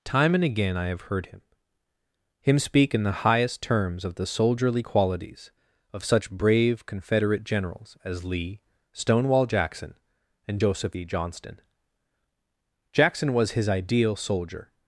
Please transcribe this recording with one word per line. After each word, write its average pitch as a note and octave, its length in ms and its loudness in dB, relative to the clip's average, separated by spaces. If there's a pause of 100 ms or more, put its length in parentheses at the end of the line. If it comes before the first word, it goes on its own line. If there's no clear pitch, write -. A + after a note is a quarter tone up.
Time D#3 320 2
and F3+ 80 2
again G2+ 340 0
I F2 100 -2
have F2+ 160 -4
heard F#2+ 240 -4
him - 140 -20 (1000)
him C#3+ 140 4
speak C#3+ 380 4
in G#2+ 80 2
the G2+ 180 -2
highest A#2 400 2
terms F#2 420 0
of F2+ 120 -6
the F#2 100 -4
soldierly A#2+ 560 0
qualities F#2+ 720 -2 (420)
of G2+ 120 -10
such - 260 2
brave A2 560 2
Confederate G#2 560 0
generals G2 640 -6
as F2+ 200 -6
Lee, F2+ 380 -6 (300)
Stonewall C3 520 2
Jackson, F2+ 540 -4 (480)
and G2+ 140 -4
Joseph G2 400 0
E. F2+ 100 -6
Johnston. - 560 -8 (1300)
Jackson D3 420 2
was A#2 180 2
his G#2 180 0
ideal G2+ 460 0
soldier. F2+ 580 -6 (140)